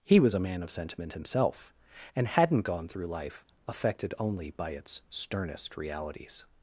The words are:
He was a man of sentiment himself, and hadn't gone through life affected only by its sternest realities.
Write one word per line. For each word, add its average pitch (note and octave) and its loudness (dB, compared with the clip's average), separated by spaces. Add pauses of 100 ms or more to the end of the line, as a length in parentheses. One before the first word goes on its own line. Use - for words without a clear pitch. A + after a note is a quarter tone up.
He G3+ 10
was B2 8
a G2 2
man F#2 -2
of E2 -6
sentiment E2 -4
himself, - 0 (420)
and B2+ 2
hadn't E3 4
gone E2+ -4
through F2+ -8
life D#2+ -8 (240)
affected - -2
only G2 -2
by E2 -6
its - -8
sternest - -4
realities. D2+ -8 (180)